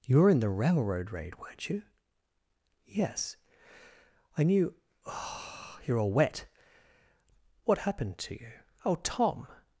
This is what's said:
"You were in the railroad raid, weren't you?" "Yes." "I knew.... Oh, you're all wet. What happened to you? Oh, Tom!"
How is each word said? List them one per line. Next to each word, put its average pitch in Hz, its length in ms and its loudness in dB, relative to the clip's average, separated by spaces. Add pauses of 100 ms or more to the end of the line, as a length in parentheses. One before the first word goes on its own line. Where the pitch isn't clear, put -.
"You 127 120 6
were 185 100 8
in 165 100 6
the 110 100 2
railroad 101 640 0
raid, 85 280 -8
weren't - 300 -12
you?" 202 140 -4 (1000)
"Yes." - 520 -4 (1000)
"I 151 60 2
knew.... 180 320 2 (300)
Oh, - 800 -12
you're 120 140 0
all 104 120 0
wet. 131 360 0 (1160)
What 208 160 2
happened 110 400 -4
to - 140 -10
you? - 180 -14 (320)
Oh, 175 120 2
Tom!" - 520 -2 (340)